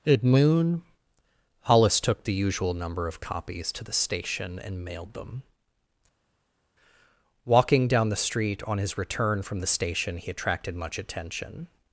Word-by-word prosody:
At 140 -4 +4
noon 160 +6 +5 0.8
Hollis 115 -5 +7
took 115 -4 -1
the 105 - -2
usual 95 -2 -1
number 85 0 -5
of 80 - -9
copies - - -6
to - - -9
the - - -14
station 90 -1 -1
and 95 -2 -10
mailed 90 +3 -11
them. 125 +2 -12 2.0
Walking 125 +2 +5
down 115 -4 +3
the 100 - -3
street 105 -3 -1
on 105 -2 -3
his 100 -4 -3
return 105 +2 -2
from 100 -1 -7
the 95 - -6
station 85 -2 0
he - - -12
attracted 95 - -4
much 85 -1 -7
attention. 145 - -9
100 Hz, 145 wpm, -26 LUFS, 90-125 Hz, 2.0 s, Hollis